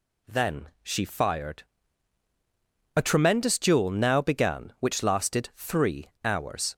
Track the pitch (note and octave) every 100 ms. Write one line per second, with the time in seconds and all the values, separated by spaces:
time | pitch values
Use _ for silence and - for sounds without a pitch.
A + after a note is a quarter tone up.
0 | _ _ - A#2 A#2 D2 D#2 _ - -
1 | F#2+ - A2 D#2+ D2 - - _ _ _
2 | _ _ _ _ _ _ _ _ _ -
3 | - D#3+ D#3 A3+ A#3+ - - D3+ F#2 G2
4 | B2 C3+ C#3+ D3 A2 C#2+ - _ B2+ -
5 | G#2+ G2 - B2 - - - E3 B2 C#2+
6 | - _ A2+ F#2+ C#2+ - -